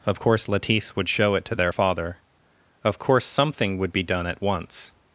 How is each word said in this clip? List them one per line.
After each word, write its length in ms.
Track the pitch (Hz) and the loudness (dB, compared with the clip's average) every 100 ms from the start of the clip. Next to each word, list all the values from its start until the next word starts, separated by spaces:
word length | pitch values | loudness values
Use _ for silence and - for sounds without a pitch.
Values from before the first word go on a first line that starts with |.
Of 140 | - 95 | -2 0
course 300 | 120 113 - | 2 2 2
Lettice 480 | 101 - 110 - | -2 2 0 0
would 140 | - 90 | -4 -2
show 260 | - 104 | 2 2
it 100 | 98 | 2
to 100 | - | -2
their 180 | 110 90 | 0 0
father; 480 | - 95 87 85 85 _ _ _ _ _ _ | 2 0 0 -4 -10 _ _ _ _ _ _
of 140 | 110 - | -4 -2
course 280 | - 131 - | 2 2 2
something 520 | - 151 - 98 95 | 0 0 0 -2 -2
would 140 | 95 | -2
be 120 | 95 | -2
done 220 | 87 90 87 | -2 -2 -4
at 160 | - | -4
once. 500 | 98 92 82 - - _ _ | -2 -2 -6 -10 -10 _ _